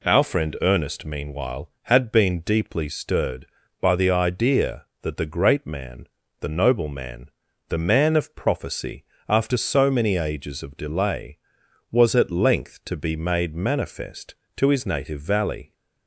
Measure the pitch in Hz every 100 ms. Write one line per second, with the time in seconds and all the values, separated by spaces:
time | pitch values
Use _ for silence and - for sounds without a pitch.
0 | 90 110 147 90 78 - 87 95 73 -
1 | 80 73 73 69 64 65 - _ - 127
2 | 120 113 95 90 82 110 - 85 78 -
3 | - 90 71 64 65 _ _ _ 92 90
4 | 92 90 90 92 120 131 69 57 _ _
5 | 82 76 78 82 98 143 76 73 64 60
6 | - _ _ _ 80 80 113 117 78 69
7 | 64 58 - _ _ _ _ 82 82 120
8 | 156 160 - - - 87 69 - 64 65
9 | _ _ - 107 - 123 - 143 139 131
10 | 113 90 78 76 76 71 71 - 76 82
11 | 101 71 55 - _ _ _ _ _ 117
12 | 117 123 107 85 123 78 - - - 80
13 | 80 78 82 87 87 80 104 143 90 -
14 | 50 - - - _ - 139 139 101 76
15 | 69 73 76 104 98 57 62 _ _ _